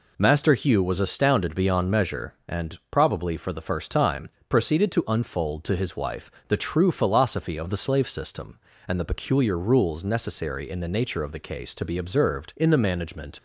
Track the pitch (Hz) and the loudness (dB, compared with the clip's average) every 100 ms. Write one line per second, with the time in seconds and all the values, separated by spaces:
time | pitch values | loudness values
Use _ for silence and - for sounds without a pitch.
0 | _ - 104 143 - 127 147 107 92 92 | _ 0 4 4 4 4 4 4 4 0
1 | 98 - 139 127 87 80 95 90 92 107 | 0 2 2 2 0 0 2 2 2 0
2 | 92 64 57 _ - 85 82 87 _ 139 | 0 -4 -10 _ -8 -6 -6 -8 _ 2
3 | 151 95 87 82 - 78 - 80 - 151 | 2 0 -2 -4 -4 -8 -4 -6 -2 0
4 | 120 71 80 _ _ 123 - 156 202 - | 0 -2 -10 _ _ 0 2 2 2 0
5 | - 113 110 90 78 76 - 90 95 - | 0 -2 0 -2 -2 -4 -2 -2 -2 -4
6 | 67 57 - - _ 104 - 151 190 - | -6 -6 -12 -20 _ -2 0 4 2 2
7 | 104 110 135 95 - 78 85 101 - 139 | 2 4 2 0 -4 -6 -4 -2 0 0
8 | 127 - - - 53 - _ _ - 90 | 0 -4 -6 -8 -12 -16 _ _ -4 -4
9 | 82 - - 135 117 87 95 131 90 78 | -2 -4 0 2 2 0 4 4 4 0
10 | 95 113 - - 78 67 69 90 85 101 | -2 -2 -2 -4 -4 -4 -6 -4 -2 -2
11 | 131 85 73 78 - 71 62 - 82 85 | -2 -4 -6 -8 -10 -10 -8 -6 -4 -4
12 | 90 127 113 69 - - 160 151 104 90 | -2 0 0 0 -10 0 2 4 2 0
13 | 82 - 73 - | -4 -8 -12 -12